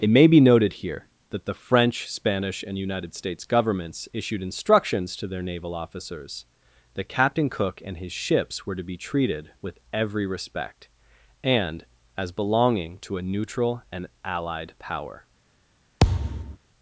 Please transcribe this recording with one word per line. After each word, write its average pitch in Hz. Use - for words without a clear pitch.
It 107
may 127
be 160
noted 117
here 80
that 101
the -
French, 120
Spanish, 98
and 98
United 95
States -
Governments 101
issued 107
instructions 92
to 107
their 92
naval 87
officers 82
that 98
Captain 139
Cook -
and 95
his 87
ships -
were 95
to 90
be 90
treated 87
with 92
every 107
respect, 87
and 95
as 92
belonging 104
to 98
a 90
neutral 117
and 90
allied 85
power. 76